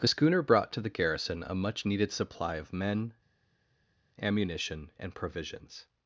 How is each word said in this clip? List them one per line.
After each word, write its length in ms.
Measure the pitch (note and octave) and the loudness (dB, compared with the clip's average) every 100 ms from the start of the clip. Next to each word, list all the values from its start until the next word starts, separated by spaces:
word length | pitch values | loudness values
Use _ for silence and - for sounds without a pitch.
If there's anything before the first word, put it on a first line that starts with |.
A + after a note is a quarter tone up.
The 80 | |
schooner 380 | A#2+ - D3+ F3+ | 2 4 4 4
brought 280 | D3 A2 G2 | 6 6 6
to 80 | - | -6
the 100 | G#2+ | -6
garrison 520 | - E2 D#2 - E2+ | 0 0 0 -4 -6
a 120 | D#2+ | -4
much 320 | F#2 G2 - G2+ | -2 -2 -2 -2
needed 260 | G2+ G#2 | 2 0
supply 440 | - G2+ - E2 D#2+ | 0 -6 -4 -4 -4
of 180 | D2+ | -6
men, 400 | F2+ G2 G#2 A2+ _ _ _ _ _ _ _ _ _ _ - | -4 0 0 -4 _ _ _ _ _ _ _ _ _ _ -4
ammunition, 720 | G#2 G#2 F#2+ F#2+ - D#2 D2+ - | 0 0 0 -4 -6 -8 -12 -12
and 160 | F#2 | -12
provisions. 760 | - F2 F2+ D#2 - D2+ - - _ | -8 -6 -6 -8 -12 -16 -20 -20 _